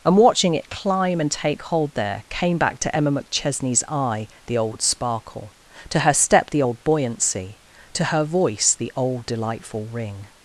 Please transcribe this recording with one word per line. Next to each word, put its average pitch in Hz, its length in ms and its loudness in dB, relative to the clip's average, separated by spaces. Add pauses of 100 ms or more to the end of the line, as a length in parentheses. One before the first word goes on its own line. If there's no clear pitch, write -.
And 175 140 6
watching 202 380 6
it - 160 -6
climb 185 500 0
and 151 80 0
take - 320 -2
hold 156 320 0
there 104 360 -4
came 175 280 0
back 135 220 2
to - 160 -4
Emma 147 160 2
McChesney's 131 760 -2
eye 120 400 -4 (200)
the 120 100 -2
old 110 240 -2
sparkle, - 720 -4 (360)
to 165 100 0
her 147 140 4
step - 360 4
the 147 140 2
old 120 240 0
buoyancy, 117 720 -2 (380)
to 165 100 -2
her 156 180 0
voice 156 540 0
the 120 180 -6
old 127 300 -2
delightful 113 600 -6
ring. 104 420 -10 (160)